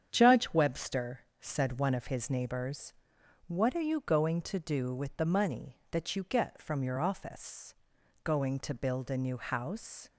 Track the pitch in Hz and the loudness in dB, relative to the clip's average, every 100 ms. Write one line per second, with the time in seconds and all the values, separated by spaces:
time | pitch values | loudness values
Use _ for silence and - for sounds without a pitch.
0 | _ - 240 254 - 160 147 135 - 131 | _ 6 8 8 6 4 4 2 -4 -4
1 | 123 135 _ _ - - 135 123 139 127 | -4 -10 _ _ -8 -2 0 2 0 0
2 | - 127 - 131 123 127 127 143 - _ | -2 -4 -2 -2 -2 -4 -4 -6 -12 _
3 | _ _ _ _ - 170 226 339 311 311 | _ _ _ _ -8 2 2 2 0 -2
4 | - 156 160 170 - 185 - 143 127 127 | 2 2 4 0 -2 -6 -2 -2 -2 -4
5 | 139 - 160 196 196 120 131 - _ 170 | -6 -2 0 2 2 -2 -10 -16 _ -6
6 | - 196 185 247 - - - 147 127 127 | -2 -6 0 0 0 -6 -6 -2 -2 0
7 | 170 196 - - - - - - _ _ | -2 -2 -10 -14 -16 -16 -18 -20 _ _
8 | _ _ - 151 135 135 - 135 131 127 | _ _ 0 0 2 -2 -4 -2 -2 -2
9 | 127 131 131 123 - 123 123 214 - - | -2 -2 0 -2 -2 -4 -4 -8 -10 -16
10 | - | -18